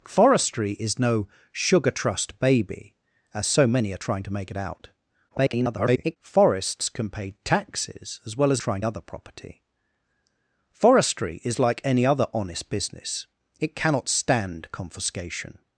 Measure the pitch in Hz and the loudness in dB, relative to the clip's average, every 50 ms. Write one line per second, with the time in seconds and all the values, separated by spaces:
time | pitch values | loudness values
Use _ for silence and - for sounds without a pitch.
0 | _ - - 185 208 277 254 190 - - - 123 107 101 104 - 113 110 - - | _ -2 4 6 6 6 6 4 2 -2 -2 -2 -2 -2 -2 -4 -4 -4 -2 0
1 | 127 120 117 110 101 _ _ _ _ _ _ - - - 190 180 - 131 - - | 2 2 2 0 -2 _ _ _ _ _ _ -6 0 2 2 4 4 2 -2 0
2 | - 120 95 - - - - _ 131 131 135 117 101 - 87 - - - _ _ | -4 -2 -2 -2 -8 -8 -6 _ 2 2 4 2 2 -2 -8 -14 -14 -20 _ _
3 | _ _ _ _ _ _ - 107 104 - - 156 139 120 120 131 110 98 95 - | _ _ _ _ _ _ -8 -6 -4 0 4 4 4 4 4 2 0 -2 -4 -6
4 | - - 107 98 101 101 98 101 98 - 92 98 98 87 80 _ - - _ _ | -4 -4 -4 -4 -4 -6 -6 -6 -6 -6 -8 -8 -6 -8 -10 _ -16 -20 _ _
5 | _ _ _ _ _ _ _ - 135 135 - 120 123 127 113 87 - 123 123 127 | _ _ _ _ _ _ _ 0 0 0 2 0 0 0 0 0 2 2 2 2
6 | - 165 - _ _ - - 196 208 160 101 95 - - - - - - _ - | 0 -6 -8 _ _ 0 4 4 4 6 4 0 -2 -6 -6 -6 -8 -8 _ -6
7 | 113 101 - 113 101 98 95 _ _ - 156 202 - - - - - - - - | -6 -6 -6 -8 -10 -10 -10 _ _ 0 0 0 0 -6 -10 -10 -10 -10 -12 -16
8 | - - - - _ 110 107 123 143 139 135 123 - 123 101 95 104 117 107 98 | -14 -16 -16 -14 _ -12 -2 0 2 2 2 0 0 -4 -4 -2 -2 -4 -4 -6
9 | - - - - _ - _ - - - - _ _ _ _ _ _ _ _ _ | -14 -14 -16 -16 _ -18 _ -18 -18 -18 -20 _ _ _ _ _ _ _ _ _
10 | _ _ _ _ _ _ _ _ _ _ _ _ _ _ _ _ - 233 262 226 | _ _ _ _ _ _ _ _ _ _ _ _ _ _ _ _ 6 6 8 6
11 | - - - - 107 85 82 - - 120 113 - 127 117 117 - - 139 131 123 | 4 2 -2 -4 -6 -6 -6 -6 -6 -4 0 2 2 0 0 0 0 2 2 4
12 | 120 131 147 135 117 - - 113 101 90 85 - - _ 107 101 - - - - | 4 4 4 2 0 -2 -2 -6 -4 -4 -8 -10 -8 _ -6 -4 -4 -6 -10 -12
13 | - - - - - _ _ _ _ _ _ _ 156 156 _ - - 160 151 127 | -12 -10 -10 -10 -12 _ _ _ _ _ _ _ -6 -6 _ -2 0 0 0 0
14 | - - - - - - 135 117 101 92 85 82 80 - - - 95 85 - 95 | -2 -2 -4 -2 0 0 0 0 0 -4 -8 -10 -12 -12 -10 -10 -10 -12 -10 -8
15 | - - - 101 87 85 - - - - - - _ _ _ | -8 -8 -6 -8 -10 -8 -10 -10 -12 -12 -16 -20 _ _ _